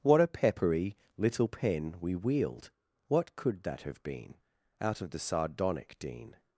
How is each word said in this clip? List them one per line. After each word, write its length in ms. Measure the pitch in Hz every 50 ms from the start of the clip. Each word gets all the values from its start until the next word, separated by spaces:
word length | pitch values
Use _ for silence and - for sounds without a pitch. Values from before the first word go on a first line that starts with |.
| -
What 160 | 139 147 156
a 80 | 170
peppery 680 | 165 - - - 113 - - 95 87 80 82 90 101 101 _ _ _ _
little 320 | - 104 117 - - 120
pen 500 | 110 - - - 110 87 76 78 80 85 87
we 140 | 85 90 92
wield! 560 | 90 92 123 143 147 104 67 58 - - - _ _ _ _ _ _ _
What 280 | _ 143 165 170 - _
could 260 | - - 127 104 87 -
that 200 | 85 67 - -
have 180 | 73 67 -
been 340 | _ 73 69 62 55 - - _ _ _ _ _ _ _ _ _
out 200 | 104 110 107 -
of 100 | 98 80
the 80 | - 78
sardonic 800 | - - 90 82 80 80 76 - 95 95 87 71 - - - _
Dean? 380 | - 71 60 60 58 57 - _ _ _ _